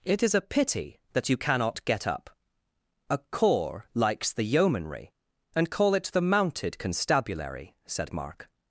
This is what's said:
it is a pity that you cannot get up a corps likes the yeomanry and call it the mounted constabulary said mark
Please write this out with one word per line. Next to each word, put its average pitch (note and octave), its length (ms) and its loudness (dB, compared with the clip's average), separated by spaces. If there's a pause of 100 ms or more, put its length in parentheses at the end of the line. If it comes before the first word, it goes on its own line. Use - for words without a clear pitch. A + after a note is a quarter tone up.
it G3+ 200 0
is G#3+ 100 2
a G3 80 4
pity - 580 -2 (140)
that - 160 0
you C3 80 4
cannot B2 480 -2
get A2+ 220 -2
up - 220 -4 (800)
a C#3 60 0 (120)
corps G2+ 640 0
likes A2 380 0
the A#2 120 -2
yeomanry G#2+ 680 0 (420)
and E3 160 0
call G3+ 240 2
it F#3+ 200 -2
the F#3 80 4
mounted F3+ 560 0
constabulary E2+ 1000 -2 (100)
said - 280 -6
mark D2 360 -10 (200)